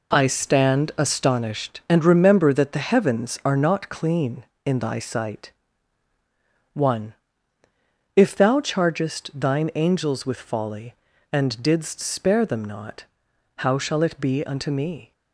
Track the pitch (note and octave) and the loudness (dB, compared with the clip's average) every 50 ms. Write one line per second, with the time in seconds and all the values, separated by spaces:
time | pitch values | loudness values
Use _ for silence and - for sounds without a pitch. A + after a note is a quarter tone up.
0 | _ _ - C#3+ C3+ B2+ - - - - D3+ C3+ C3+ C3+ C3 C#3 D3+ D#3 - - | _ _ 2 4 4 2 0 -4 -2 2 2 4 4 4 2 2 -2 -2 -2 -2
1 | D3 - - - - C#3 B2+ A#2+ A#2 A2 G#2+ - - - _ - _ - F3 E3+ | -2 -2 -2 0 0 0 0 0 -4 -6 -6 -8 -10 -12 _ -18 _ 2 2 4
2 | D3 F3 F3 F3 F3 G3 G3+ G3 E3 D3 C3 C#3 C#3+ - - D3 C3+ - A3+ B3+ | 6 6 6 8 8 6 6 6 4 4 4 4 0 0 -2 -8 -4 0 0 2
3 | G#3+ C#3+ A#2 A2+ A#2+ B2 - - _ C#3 C#3 C#3 C#3+ D#3 G3 G3 - _ - - | 2 2 -2 -2 -4 -6 -10 -4 _ 0 0 2 2 2 0 -2 -4 _ -10 -4
4 | - D#3+ E3 F3 D3 A#2 A#2 A#2+ - _ _ _ _ C#3 C3 B2 A#2 A2+ A#2 A#2 | -2 -2 0 0 -2 -4 -6 -10 -16 _ _ _ _ -2 -2 -2 -2 -4 -6 -6
5 | - - - A#2+ A2 G#2+ G#2 - - - _ _ _ _ _ _ _ _ _ _ | -8 -6 -6 -4 -4 -4 -8 -12 -18 -20 _ _ _ _ _ _ _ _ _ _
6 | _ _ _ _ _ _ _ _ _ _ _ _ _ _ _ C#3+ C#3+ C3+ A#2+ A2 | _ _ _ _ _ _ _ _ _ _ _ _ _ _ _ 0 0 0 0 -2
7 | G#2+ A2+ - _ _ _ _ _ _ _ _ _ _ _ _ _ _ _ _ _ | -6 -12 -16 _ _ _ _ _ _ _ _ _ _ _ _ _ _ _ _ _
8 | _ _ _ G3 G3 - - - G3 G#3 C4 D4 D4 - - G3 F3 E3+ E3 - | _ _ _ 4 4 4 4 4 4 4 4 2 -2 -2 -2 0 0 0 0 -2
9 | D#3+ D#3 - - _ - - C3+ C#3 C3+ C3+ D3+ D#3+ D#3+ - D3+ D#3 F3 F#3 E3+ | -6 -6 -6 -12 _ -12 -8 -4 -2 0 0 0 -2 -2 -2 0 0 0 0 0
10 | D#3 D3+ C3+ B2 - C3 A#2+ - - - - A2+ G#2+ G#2+ G#2+ G#2 A2 A#2+ _ _ | 0 -4 -4 -4 -4 -6 -8 -8 -8 -6 -6 -4 -4 -6 -8 -10 -14 -16 _ _
11 | _ _ _ _ _ _ - C#3+ C#3 C3 A2+ A2+ B2 D3+ D#3+ E3 D#3 - - - | _ _ _ _ _ _ -2 0 0 0 -2 -2 0 0 0 0 0 -8 -12 -10
12 | - - - - - F#3+ G3+ A#3 A3+ F3+ B2+ A2 G#2 G#2 G#2 G#2 G#2 A2 - - | -8 -8 -8 -2 0 2 2 2 2 0 -2 -6 -6 -8 -10 -12 -12 -14 -16 -18
13 | - _ _ _ _ _ _ _ _ _ _ - - C3 C3 C#3 - - D#3 D3+ | -20 _ _ _ _ _ _ _ _ _ _ -2 0 0 0 0 -2 -4 0 0
14 | E3 D#3+ - - C#3+ C3+ C3 C#3 - - C#3 C3+ - D#3 C#3+ C3+ C#3 F3 F3 - | 0 -2 -2 -4 -4 -2 -2 -2 -4 -6 -8 -6 -4 -4 -4 -4 -4 -6 -8 -12
15 | - _ _ _ _ _ | -16 _ _ _ _ _